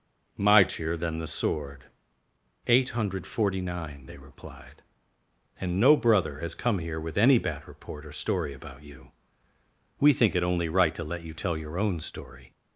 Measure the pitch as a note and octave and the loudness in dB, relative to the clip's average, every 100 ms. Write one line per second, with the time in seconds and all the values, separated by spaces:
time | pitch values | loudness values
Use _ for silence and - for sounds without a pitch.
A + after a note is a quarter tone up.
0 | _ _ _ - G2+ G#2+ F#2 - D#2+ E2 | _ _ _ 0 6 6 6 0 -4 -2
1 | E2 D#2+ D#2+ - G#2+ D#2 C#2+ C#2+ - _ | -2 -2 -4 -2 -2 -2 -4 -12 -20 _
2 | _ _ _ _ _ _ - B2 B2+ A#2 | _ _ _ _ _ _ 0 2 2 -2
3 | G#2+ F#2 - - G2+ F#2+ F2+ F2 D#2+ C#2 | -2 -2 -6 -2 0 0 -4 -4 -6 -8
4 | C2+ C#2+ C#2+ - D2+ C#2+ - - _ _ | -12 -14 -14 -14 -14 -12 -16 -20 _ _
5 | _ _ _ _ _ _ F#2 F2+ B2 D3 | _ _ _ _ _ _ -2 2 4 6
6 | A#2 G#2 D#2+ C#2+ E2 - B2 G2 E2 D#2+ | 6 4 2 -6 -6 -2 -2 0 -2 -4
7 | D#2+ E2+ A#2+ A#2+ E2 D2+ D2+ D2 - D2+ | -2 2 4 4 2 -6 -10 -14 -10 -10
8 | D2 - - F#2+ D#2 C#2 C#2 C2 C#2+ C2+ | -10 -6 -2 -2 -2 -6 -12 -12 -14 -14
9 | - _ _ _ _ _ _ _ _ _ | -18 _ _ _ _ _ _ _ _ _
10 | D3 C3 G#2+ F2 F2+ F2 E2+ F2+ E2+ - | 4 6 4 4 2 2 2 2 2 0
11 | D#2+ E2+ E2 D#2+ F#2 D#2+ D#2 E2+ G#2+ E2+ | -6 -4 -6 -4 -2 -2 -4 0 0 0
12 | - - D2 B1+ - _ _ | -4 -10 -12 -14 -18 _ _